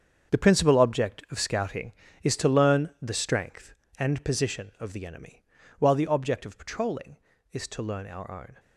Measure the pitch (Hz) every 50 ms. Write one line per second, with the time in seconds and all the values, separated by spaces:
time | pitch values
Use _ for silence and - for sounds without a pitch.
0 | _ _ _ _ _ _ - 135 - 196 190 - 170 151 139 123 127 120 113 127
1 | 113 98 - - - _ - - - - - 101 98 95 - 92 - 117 _ _
2 | _ - _ _ - 147 - - - 139 131 139 143 143 143 143 147 170 _ _
3 | 139 117 107 - - - 131 104 92 - _ - - - - _ _ _ _ -
4 | 139 135 147 139 - - 131 110 139 123 - - 98 101 _ _ 117 101 95 101
5 | 92 87 82 - - - _ _ _ _ _ _ _ - _ _ 147 139 139 135
6 | 156 156 151 143 131 139 127 - - 107 - _ - - - - 226 233 160 -
7 | - 135 143 _ _ _ _ _ _ _ - 131 - - - - 113 107 104 98
8 | 98 104 85 92 95 - 95 90 65 - 131 _ _ _ _